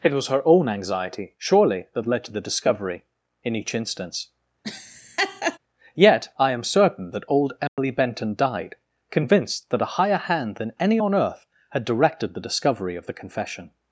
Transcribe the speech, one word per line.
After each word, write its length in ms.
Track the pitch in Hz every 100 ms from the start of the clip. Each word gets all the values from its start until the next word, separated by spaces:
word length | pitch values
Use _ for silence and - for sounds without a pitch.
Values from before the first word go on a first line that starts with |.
It 100 | 165
was 140 | 139 -
her 140 | 135 160
own 200 | 175 135
anxiety, 680 | 101 92 95 92 - 95 _
surely, 480 | - 196 185 95 -
that 140 | 123 113
led 160 | 120
to 80 | 117
the 100 | 107
discovery 600 | 101 - - 104 98 87 _ _ _ _
in 120 | 120
each 180 | 113 -
instance, 540 | 117 113 - 92 - - _ _ _ 208 - - - - - 392 - - - _ _ _ -
yet 340 | 202 113 - -
I 140 | 135
am 120 | 123
certain 480 | 110 196 196 - 90
that 120 | 104 -
old 260 | 143 143 -
Emily 300 | 143 - 135
Benton 420 | 127 127 113 110 104
died, 400 | 139 104 87 - _ _ _
convinced 600 | - 143 196 113 - _
that 100 | 117
a 140 | 113
higher 240 | - 196 185
hand 380 | - 165 113 98
than 180 | 113 -
any 200 | 190 226
on 180 | 208
earth 300 | 196 104 - _ _ _
had 140 | 135
directed 500 | 113 117 151 - 110
the 60 | -
discovery 540 | - - 147 120 92
of 120 | 87 -
the 60 |
confession. 580 | - 95 - 98 - 92 _ _